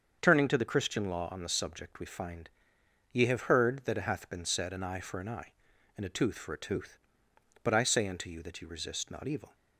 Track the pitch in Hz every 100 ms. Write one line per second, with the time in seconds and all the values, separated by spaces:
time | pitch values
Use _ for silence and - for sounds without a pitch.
0 | _ _ - 156 143 135 110 143 - -
1 | 98 87 87 92 85 - 85 85 87 -
2 | 87 - 90 85 82 _ _ _ _ _
3 | _ 120 120 123 - 139 117 135 - 104
4 | 101 92 - 90 85 - 90 92 92 92
5 | - 95 98 107 - _ _ _ _ -
6 | 95 - 120 - - 78 - 92 - -
7 | _ _ _ _ _ _ 120 107 123 123
8 | 101 90 92 82 85 - 82 82 - -
9 | - 80 135 147 - _ _